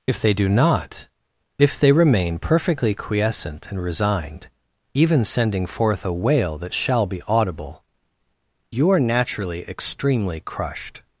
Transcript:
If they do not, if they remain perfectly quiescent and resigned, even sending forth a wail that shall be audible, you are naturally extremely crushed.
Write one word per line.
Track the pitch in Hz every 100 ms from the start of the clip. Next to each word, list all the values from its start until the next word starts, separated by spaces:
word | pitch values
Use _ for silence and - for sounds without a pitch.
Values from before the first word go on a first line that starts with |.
| -
If | -
they | 110
do | 101 98
not, | 104 160 151 - - - _ _ _ _ -
if | 143 -
they | 139
remain | 147 165 107 87 82
perfectly | - 165 - 165 113
quiescent | 101 - 104 107 113 87 76 -
and | 95
resigned, | 90 82 104 95 73 76 - _ _ _ _
even | 135 160 156
sending | 107 - 113 98 92
forth | - 110 101
a | 95
wail | 87 107 147 87 78
that | 87
shall | - - 123
be | 98 92 -
audible, | 113 104 78 71 - _ _ _ _ _ _ _ _ _
you | 113 170
are | 190
naturally | 117 120 123 - 92 85 -
extremely | 101 - - 139 127 98 80
crushed. | - - 82 - - - _ _